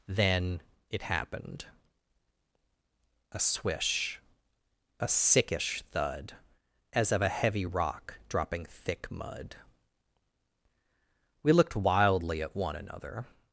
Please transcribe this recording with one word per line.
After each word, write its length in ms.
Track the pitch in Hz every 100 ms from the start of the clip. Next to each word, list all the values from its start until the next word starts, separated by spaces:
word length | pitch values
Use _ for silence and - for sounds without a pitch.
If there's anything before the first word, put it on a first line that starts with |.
| -
Then 540 | 98 98 92 90 90 - _ _
it 140 | -
happened 600 | - 87 - - - 85 - - _ _ _ _ _ _ _ _ _ _ _ _ _ _ _
a 80 | 101
swish, 800 | - - 98 80 - - - - _ _ _ _ _ _ _ _
a 80 | 120
sickish 760 | - - 135 - 80 - - -
thud 420 | 85 73 71 - - _ _ _ _ _
as 180 | 123 110
of 100 | 104
a 80 | 98
heavy 360 | - 113 104
rock 560 | 87 87 80 - - - -
dropping 380 | 92 78 85
thick 460 | 80 - - 85 -
mud. 460 | 82 - - - - - _ _ _ _ _ _ _ _ _ _ _ _ _ _ _ _ _
We 100 | 143
looked 240 | 175 160 107
wildly 640 | 95 92 101 95 85 82
at 160 | 76 98
one 180 | 87
another. 520 | 76 80 - 71 117 120 _ _